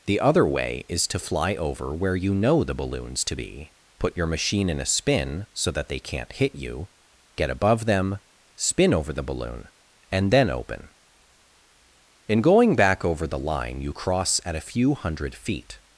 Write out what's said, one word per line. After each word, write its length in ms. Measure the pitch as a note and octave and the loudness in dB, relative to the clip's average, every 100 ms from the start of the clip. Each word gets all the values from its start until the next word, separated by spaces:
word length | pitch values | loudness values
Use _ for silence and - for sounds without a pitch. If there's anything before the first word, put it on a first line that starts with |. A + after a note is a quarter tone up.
| - | 0
The 120 | G2+ | 2
other 260 | B2 D3+ | 4 4
way 380 | F#2+ C#2 B1 B1 - | 4 2 -2 -4 -4
is 160 | F2 - | -2 -2
to 120 | - | -4
fly 360 | - D#2+ E2+ | -2 -2 0
over 380 | G2+ D#2 C2+ C2 | -2 -4 -4 -6
where 220 | D#2+ F#2+ | -2 0
you 180 | F#2 F#2+ | 0 0
know 300 | G2 A2+ D#3+ | 2 4 2
the 100 | F#2 | 0
balloons 500 | C2+ C2+ C2 A#1+ B1+ | -4 -4 -6 -6 -6
to 100 | - | -4
be, 400 | B1+ G1+ G1+ D2 _ _ _ | -6 -8 -12 -16 _ _ _
put 180 | F#2 - | -4 0
your 100 | E2 | -2
machine 420 | D#2+ - G#2 F#2+ | 0 0 0 0
in 100 | D2 | 0
a 80 | B1+ | -2
spin 600 | - - C3 C2+ D#2+ G#2+ | -2 0 0 -2 -6 -10
so 180 | - - | -4 -4
that 160 | D2+ C#2+ | -4 -6
they 100 | C2+ | -8
can't 320 | - C#2 A#1 | -6 -8 -8
hit 240 | - C3+ | -2 -2
you, 340 | C#2+ B1 B1 F#2 _ _ _ _ | -2 -10 -10 -12 _ _ _ _
get 160 | - D2+ | -4 -4
above 340 | B1+ G2+ A#2 | 2 2 2
them, 360 | A2 G2 F#2+ G2 _ _ _ | 2 2 0 -4 _ _ _
spin 400 | - - - F#3 | -6 -2 2 4
over 180 | F#2+ D2 | 4 0
the 120 | C#2+ | -6
balloon, 440 | C2 B1+ A#1+ A#1 G1+ _ _ _ _ | -6 -6 -6 -10 -14 _ _ _ _
and 200 | F#2+ G2 | 0 4
then 200 | B2+ A2+ | 4 4
open. 400 | B1 A#1 A1+ - _ _ _ _ _ _ _ _ _ _ _ _ _ - | -2 -6 -12 -12 _ _ _ _ _ _ _ _ _ _ _ _ _ 0
In 120 | A2 | 4
going 360 | D3 G#3 A#3+ B2 | 6 8 6 6
back 280 | G2 F#2+ | 4 4
over 220 | F2 D#2+ D#2+ | 0 0 -2
the 120 | D2+ | -4
line 420 | D2 D2 A#1+ B1+ | -2 -4 -4 -6
you 120 | C#2+ | -6
cross 480 | - - F#2 F#2 - | -4 -2 0 0 -2
at 120 | F2+ D#2+ | -2 -6
a 40 | |
few 340 | - A#2+ C3 | -4 0 0
hundred 400 | C#3+ E2+ D#2 D2 | 0 -4 -4 -6
feet. 460 | - - D2+ - - _ | -6 -6 -6 -8 -20 _